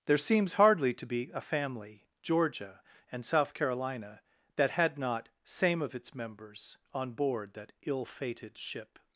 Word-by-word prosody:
There 145 - +6
seems 195 +4 +4
hardly 200 -12 +7
to - - -7
be 120 +1 -3
a - - -5
family 115 -9 -5 0.2
Georgia 160 - 0 0.3
and 125 -1 -5
South 150 -1 +3
Carolina 125 -6 -3 0.3
that 140 -2 +3
had 170 -3 +2
not 120 -4 -3
same 170 -3 +2
of 135 -3 -4
its 125 +1 -5
members 110 -3 -9 0.2
on 130 -2 -4
board 115 -6 -2
that 105 0 -13
ill 135 -4 -2
fated 120 -3 -8
ship. - - -7
130 Hz, 155 wpm, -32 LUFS, 115-150 Hz, 0.3 s, hardly